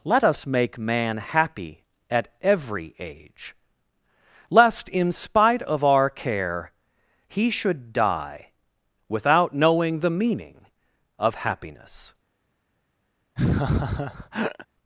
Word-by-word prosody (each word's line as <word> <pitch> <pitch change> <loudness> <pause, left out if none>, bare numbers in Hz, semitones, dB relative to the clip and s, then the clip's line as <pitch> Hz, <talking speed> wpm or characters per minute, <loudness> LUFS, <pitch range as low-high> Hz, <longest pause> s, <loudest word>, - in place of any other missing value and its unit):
Let 255 +5 +3
us 150 - +2
make 125 -2 -1
man 115 0 -1
happy 110 - -2 0.3
at 120 -1 -1
every 125 - -1
age - - -14 1.0
lest 230 0 +6
in 175 -1 0
spite 225 +6 +3
of 155 -1 -3
our 140 -1 +5
care 95 - -5 0.6
he 215 +5 0
should 165 - -3
die 120 - -2 0.6
without 145 +10 +3
knowing 160 +1 +3
the 175 - +2
meaning 215 +7 -3 0.5
of - - 0
happiness. - - -8
145 Hz, 95 wpm, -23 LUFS, 115-180 Hz, 1.0 s, lest